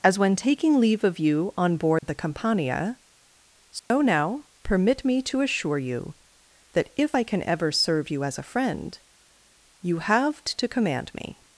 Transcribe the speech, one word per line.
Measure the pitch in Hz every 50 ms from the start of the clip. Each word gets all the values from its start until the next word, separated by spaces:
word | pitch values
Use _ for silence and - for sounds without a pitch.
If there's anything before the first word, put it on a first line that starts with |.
| -
"As | 190 190
when | 196 196 190 196
taking | 185 - 262 294 - - 311 302 269
leave | 226 220 220 214 -
of | 196 170 -
you | 156 151 147 151 170 202 -
on | - 180 175 170
board | 151 - 160 160 160 -
the | - 147
'Campania,' | - - 156 147 - - 226 226 190 151 127 127 - 160 208 254 _ _ _ _ _ _ _ _ _ _ _ _ _ _ _
so | - - _ _ 233 277
now, | 294 247 175 151 147 170 233 294 - _ _ _ _
permit | - 208 185 185 220 269 - -
me | 262 254 262
to | 254 - - 262
assure | 277 262 - - - 156 147
you | 143 131 127 123 120 - - - _ _ _ _ _ _ _ _ _ _ _ -
that | 180 - - -
if | - 294 294 -
I | 262 233
can | - 220 185 -
ever | - 170 165 170 156
serve | 151 - - - 165 156 147 -
you | 151 139 139
as | 139 - -
a | - -
friend, | - 240 262 233 156 76 - - - - - _ _ _ _ _ _ _ _ _ _ _ _ _ _ _
you | - 175 170 165
have | - 208 214 240 269 302 294 - _
to | - - - -
command | 233 - 254 220 170 135 123 - - -
me. | - - - - _ _ _ _